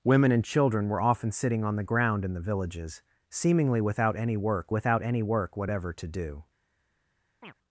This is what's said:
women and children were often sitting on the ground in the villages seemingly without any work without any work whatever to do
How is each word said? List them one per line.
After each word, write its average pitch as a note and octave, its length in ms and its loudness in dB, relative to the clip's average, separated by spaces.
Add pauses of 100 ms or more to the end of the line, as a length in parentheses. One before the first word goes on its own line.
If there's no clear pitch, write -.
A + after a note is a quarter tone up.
women C3+ 280 6
and A#2 120 4
children A2 460 2
were G#2 100 0
often A2+ 320 0
sitting A2+ 320 -2
on G#2 120 -2
the G#2 80 -2
ground A2 420 0
in F#2 80 -4
the F2 80 -6
villages F2 600 -6 (260)
seemingly D3+ 520 2
without G#2+ 340 0
any A2+ 200 -2
work G#2 380 -2
without A2+ 320 0
any A#2+ 200 -2
work G#2 360 -2
whatever G2 380 -4
to - 120 -12
do D#2 380 -8 (1300)